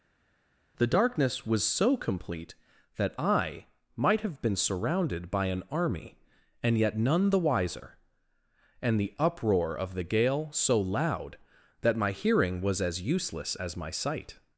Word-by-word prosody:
The 120 - +4
darkness 155 - +2
was 110 -2 +2
so 245 +9 +4
complete 85 - -6 0.4
that - - 0
I - - 0 0.3
might 215 +1 +3
have 195 -10 -6
been 110 -4 +1
surrounded 95 - 0
by 100 0 0
an 95 -1 -3
army 155 - -3 0.4
and 115 -1 +3
yet 110 0 +1
none 165 - +3
the 195 - +4
wiser, 125 - -1 0.9
and 115 -3 +2
the 100 - -3
uproar 110 - +1
of 95 0 -5
the 90 -1 -3
gale 125 - +1
so 115 - +4
loud 95 -1 -2 0.4
that 115 -1 +3
my 105 -3 +1
hearing 95 - +2
was 100 0 0
as 90 +1 -2
useless 175 - -2
as - - -6
my - - -7
sight. - - -4
115 Hz, 150 wpm, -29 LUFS, -, 0.9 s, The